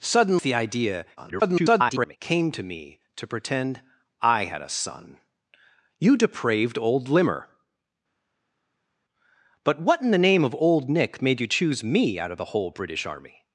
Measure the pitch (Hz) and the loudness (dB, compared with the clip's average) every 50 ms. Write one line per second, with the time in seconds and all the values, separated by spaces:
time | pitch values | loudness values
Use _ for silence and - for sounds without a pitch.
0 | - - - 240 226 190 190 175 - 139 123 120 113 107 113 123 117 104 95 87 | -6 2 2 2 4 4 2 2 2 0 0 0 -2 -2 -2 -2 -2 -2 -2 -4
1 | 80 _ _ - 65 - - 196 214 185 180 170 175 160 233 202 - 117 127 131 | -8 _ _ -20 -16 -10 -2 -2 0 0 2 2 4 4 6 6 4 2 2 -2
2 | 120 - - _ - - 170 170 165 160 - - 98 90 90 82 76 71 76 _ | -2 -4 -6 _ -4 -2 0 0 0 -2 -4 -6 -8 -8 -10 -10 -12 -16 -20 _
3 | _ _ _ - - - - 113 - - 139 131 131 131 131 - _ _ _ _ | _ _ _ -16 -12 -8 -8 -8 -4 -4 -4 -2 -2 -4 -6 -8 _ _ _ _
4 | _ _ _ _ - 117 120 107 98 87 85 73 69 71 - - - 92 65 65 | _ _ _ _ 2 2 2 2 0 -4 -8 -12 -10 -10 -8 -8 -8 -10 -12 -16
5 | - 67 69 _ _ _ _ _ _ _ _ _ _ _ _ _ _ _ _ _ | -20 -20 -20 _ _ _ _ _ _ _ _ _ _ _ _ _ _ _ _ _
6 | 156 214 277 226 233 - - - - 120 110 107 110 120 117 131 113 113 127 135 | 4 4 4 4 2 0 0 -2 0 0 2 2 0 0 -2 -2 0 0 0 0
7 | 127 131 143 175 180 127 80 69 - _ _ _ _ _ _ _ _ _ _ _ | 0 2 2 2 2 2 -2 -4 -10 _ _ _ _ _ _ _ _ _ _ _
8 | _ _ _ _ _ _ _ _ _ _ _ _ _ _ _ _ _ _ _ _ | _ _ _ _ _ _ _ _ _ _ _ _ _ _ _ _ _ _ _ _
9 | _ _ _ _ _ _ _ _ _ _ _ _ _ 143 151 143 165 269 339 330 | _ _ _ _ _ _ _ _ _ _ _ _ _ -2 -2 0 0 0 0 2
10 | 262 247 214 175 175 190 190 185 151 120 127 - 160 170 170 156 131 127 147 170 | 2 2 2 4 4 4 4 4 2 0 0 0 2 2 2 2 2 0 0 0
11 | 127 - - - 135 131 131 123 123 107 - - 185 160 135 - - 110 143 233 | 0 -2 -2 -2 0 0 0 0 -2 -4 -2 0 0 0 -2 -2 -4 0 0 2
12 | 254 135 98 85 85 87 87 85 92 - - 107 95 87 - - 95 82 80 76 | 0 0 -2 -4 -6 -8 -6 -8 -8 -4 -4 -4 -4 -4 -6 -8 -8 -8 -6 -8
13 | - 90 76 71 67 65 _ _ _ _ | -8 -8 -10 -12 -14 -20 _ _ _ _